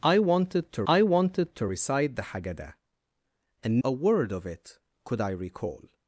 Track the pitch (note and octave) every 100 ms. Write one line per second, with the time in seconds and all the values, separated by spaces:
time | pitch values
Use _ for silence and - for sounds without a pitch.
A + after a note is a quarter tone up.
0 | D#3 G3 F#3+ F3+ F#3 F3 - - G2+ F3
1 | G#3 F3 F#3 F#3 E3+ - G2+ F#2 - C#3
2 | D3 A#2 G#2+ G2+ F2+ D#2+ D2 - _ _
3 | _ _ _ _ _ _ A2+ A#2 B2+ C3
4 | F#3 A3 A2 F#2+ F2+ E2 - - _ _
5 | - A2+ G2+ F#2 F#2 - F#2 C#2 - _